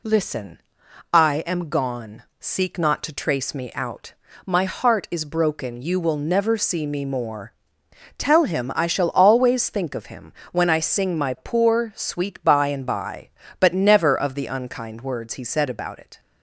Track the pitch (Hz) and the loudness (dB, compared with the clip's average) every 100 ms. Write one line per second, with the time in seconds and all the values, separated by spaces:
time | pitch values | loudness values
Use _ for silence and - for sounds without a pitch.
0 | 220 214 - 117 101 - _ _ _ - | 2 0 0 -8 -8 -16 _ _ _ -20
1 | _ 170 156 147 - 180 160 147 127 120 | _ 4 6 2 -2 -4 0 0 0 -4
2 | 110 110 - _ - - 185 - 160 147 | -10 -14 -20 _ -10 -4 -2 0 0 0
3 | - 143 - 139 - 139 127 - 127 104 | -4 -6 -2 -2 -2 -8 -8 -6 -8 -8
4 | - _ _ - - 180 190 - 247 220 | -16 _ _ -16 -2 0 0 2 2 2
5 | - 170 151 160 156 151 127 120 139 185 | 0 -6 -4 0 0 0 -8 -6 -2 0
6 | 165 151 151 185 202 220 - 175 147 147 | 0 0 0 0 2 0 -2 -2 -2 -2
7 | 139 131 117 107 104 _ _ _ _ - | -2 -4 -4 -8 -12 _ _ _ _ -20
8 | - - - 311 269 156 123 - 170 - | -20 -8 4 4 4 -2 -2 -2 -2 0
9 | 175 - 196 233 247 254 - 208 165 123 | 2 6 6 6 4 2 -2 -4 -4 -6
10 | - 87 82 - - 175 175 160 - - | -10 -16 -16 -20 -6 0 2 2 0 -2
11 | 190 165 139 131 - 233 233 226 233 - | 0 0 -2 -4 -4 2 2 2 -2 -8
12 | - - 196 - - 147 143 139 127 104 | -8 -4 -6 0 2 4 2 -2 -2 -4
13 | 98 85 - _ - - 180 190 202 208 | -4 -10 -16 _ -20 0 2 4 4 6
14 | 165 135 139 135 135 131 127 - 113 113 | 4 2 0 -4 -6 -6 -6 -8 -10 -8
15 | 131 123 113 - 120 156 147 110 82 104 | -6 -6 -6 -10 -4 -2 -2 -4 -8 -10
16 | - - _ _ | -18 -20 _ _